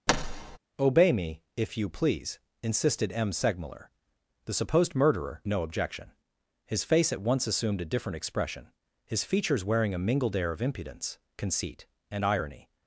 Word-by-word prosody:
"Obey 150 +7 +7
me, 80 -6 -3
if 115 +1 -3
you 105 -3 -1
please," - - -1 0.2
insisted 110 -2 +1
M. 115 -2 0
Segmuller. 90 - -2 0.6
The - - -3
supposed 170 +1 +3
murderer 145 +3 +2
no 100 -4 0
objection. 80 0 -4 0.5
His - - -1
face 165 0 +4
at - - -4
once 125 +3 +2
assumed 105 -2 +1
a 85 - -5
different - - -3
expression, - - -4 0.3
his 110 -1 0
features 160 - +1
wearing 110 -1 +1
a - - -4
mingled 115 +2 +1
air 85 -3 0
of 85 - -8
impudence, 120 - -4 0.2
conceit, - - -3 0.2
and 100 -1 -2
irony. 95 -8 -1
110 Hz, 150 wpm, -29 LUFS, 95-135 Hz, 0.6 s, Obey